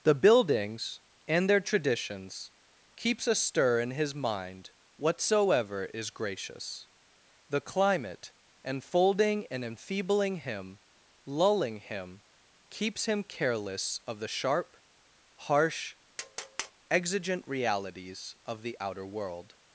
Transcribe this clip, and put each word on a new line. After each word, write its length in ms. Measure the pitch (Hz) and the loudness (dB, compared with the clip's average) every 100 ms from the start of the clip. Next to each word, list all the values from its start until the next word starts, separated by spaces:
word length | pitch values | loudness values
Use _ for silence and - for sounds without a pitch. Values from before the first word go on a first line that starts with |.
The 120 | 156 | 4
buildings 840 | 143 190 240 185 120 104 113 - - _ _ - | 8 8 8 6 2 0 -6 -10 -12 _ _ 0
and 200 | 165 190 | 2 4
their 120 | 202 | 4
traditions 880 | 190 202 143 120 - 101 95 - - _ _ _ _ | 4 0 2 0 -2 -10 -10 -14 -16 _ _ _ _
keeps 320 | - - - 247 | -4 -2 0 0
astir 520 | 220 - 165 131 117 | 0 0 2 4 4
in 120 | 120 | 0
his 240 | 131 151 | -2 -4
mind 560 | 143 127 104 92 92 90 _ _ | -2 -2 -2 -6 -12 -18 _ _
whatsoever 880 | - 147 170 - 214 196 139 101 98 95 | -2 0 0 2 4 6 4 2 -4 -4
is 160 | 110 107 | -6 -8
gracious; 800 | - 107 95 - - - - - _ _ _ _ _ _ | -4 -4 -4 -10 -10 -12 -14 -16 _ _ _ _ _ _
the 140 | 143 | -4
climate, 720 | - 185 196 185 104 87 - _ _ _ | -2 2 2 2 -4 -10 -16 _ _ _
enfolding 800 | 135 135 - 175 185 196 214 208 - | -6 -6 0 4 4 4 2 0 -4
and 120 | 127 | -6
enfeebling 720 | 120 113 - 196 185 202 196 185 | -6 -10 -4 -4 0 0 0 -2
him, 420 | 131 104 95 98 _ _ _ _ | -6 -8 -8 -16 _ _ _ _
lulling 540 | - 143 190 208 131 107 | -8 2 4 4 0 -4
him, 460 | - 104 92 98 _ _ _ _ _ | -8 -8 -8 -14 _ _ _ _ _
keeps 340 | - 220 - | -4 -4 -2
him 180 | - 208 | -2 -2
careless 760 | - - 139 113 101 95 - - - | -4 -2 0 0 -4 -6 -6 -6 -8
of 120 | 107 | -8
the 80 | 107 | -6
sharp, 480 | - 131 156 - - _ _ _ _ _ | -4 0 0 -2 -18 _ _ _ _ _
harsh, 600 | - - 147 160 - - - _ - - - - - - _ _ | -16 2 4 4 -2 -10 -14 _ -14 -12 -12 -10 -10 -12 _ _
exigent 520 | 175 175 196 180 180 - | 0 2 -2 -2 -6 -4
realities 880 | 135 117 101 98 92 92 95 - - | -2 0 0 -4 -10 -14 -12 -14 -14
of 160 | - 110 | -10 -8
the 160 | 117 - | -8 -6
outer 280 | 98 92 98 | -6 -6 -8
world. 500 | 104 98 87 92 - _ | -6 -6 -8 -14 -20 _